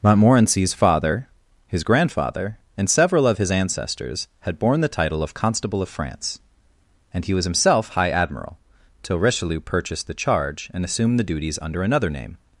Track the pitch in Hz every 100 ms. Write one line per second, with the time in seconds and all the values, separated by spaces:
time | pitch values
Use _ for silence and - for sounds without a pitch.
0 | 104 104 107 127 110 101 92 - 95 78
1 | 78 110 135 _ _ _ _ 90 76 120
2 | 175 - 64 - 98 110 _ - 98 -
3 | 175 180 127 98 92 95 92 - 58 -
4 | 60 - - _ - 82 113 147 151 -
5 | 80 78 76 - 110 110 107 98 90 -
6 | 69 - - - _ _ _ _ _ _
7 | _ 90 85 95 87 85 190 127 - -
8 | 90 85 87 69 - - _ _ _ _
9 | - 87 110 - 87 80 - 90 - 80
10 | - - - 101 71 73 - 92 90 -
11 | 113 120 98 78 78 73 80 85 98 143
12 | 98 69 55 - _ _